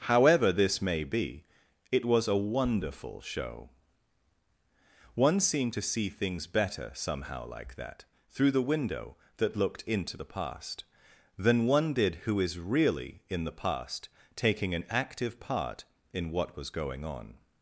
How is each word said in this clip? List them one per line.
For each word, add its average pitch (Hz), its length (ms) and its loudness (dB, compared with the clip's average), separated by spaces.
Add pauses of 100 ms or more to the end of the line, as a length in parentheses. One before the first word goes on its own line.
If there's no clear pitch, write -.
However 123 460 6
this 95 300 2
may 85 220 0
be, 76 400 -4 (480)
it 127 140 2
was 117 220 4
a 104 80 2
wonderful 101 840 -2
show. 57 480 -8 (1400)
One 151 260 4
seemed 131 360 0
to 104 80 -4
see 107 260 -2
things 90 400 -4
better 92 460 -2
somehow 69 520 -6
like 58 300 -12
that, - 300 -12 (260)
through 139 200 4
the 135 100 2
window 113 560 -2 (200)
that 107 200 2
looked 98 260 0
into 98 320 -2
the 76 120 -10
past, - 580 -8 (520)
than 113 300 4
one 147 280 4
did 101 220 4 (100)
who 104 140 2
is 87 200 0
really 90 680 0
in 87 160 -4
the 80 80 -4
past - 580 -6 (260)
taking 104 400 0
an 87 140 -4
active 120 500 -4
part 73 440 -4 (300)
in 87 180 -2
what 82 240 -2
was 71 140 -8
going 71 340 -6
on. 60 300 -10 (280)